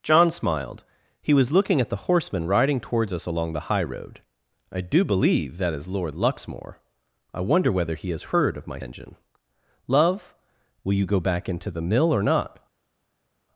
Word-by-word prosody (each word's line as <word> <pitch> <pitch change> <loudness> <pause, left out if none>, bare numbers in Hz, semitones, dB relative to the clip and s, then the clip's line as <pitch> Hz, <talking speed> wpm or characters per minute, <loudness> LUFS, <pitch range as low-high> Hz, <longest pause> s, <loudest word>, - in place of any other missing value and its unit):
John 170 +2 +6
smiled; 75 - -3 0.4
he 150 - +2
was 135 -2 +4
looking 190 -2 +4
at 120 - 0
the 100 - -6
horseman 140 - +1
riding 130 +8 +3
towards 115 -3 -2
us 85 - -4
along 85 -1 -3
the 75 0 -6
high - - +2
road. - - -10 0.5
"I 95 - -4
do 150 - +3
believe 95 - +1
that 90 -3 -1
is 75 +2 -8
Lord 90 -5 -4
Luxmore. - - -3 0.5
I - - -5
wonder 165 - +3
whether 85 -4 -1
he 90 - -8
has 80 -2 -4
heard - - +1
of - - -13
my - - -8
engine. 60 -2 -13 0.7
Love, 165 +9 +2 0.5
will 100 - 0
you 100 0 +2
go 100 -1 +1
back 90 0 -2
into 95 +3 -4
the 85 -1 -6
mill 120 - +3
or 100 - +2
not?" - - 0
95 Hz, 180 wpm, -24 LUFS, 85-140 Hz, 0.7 s, John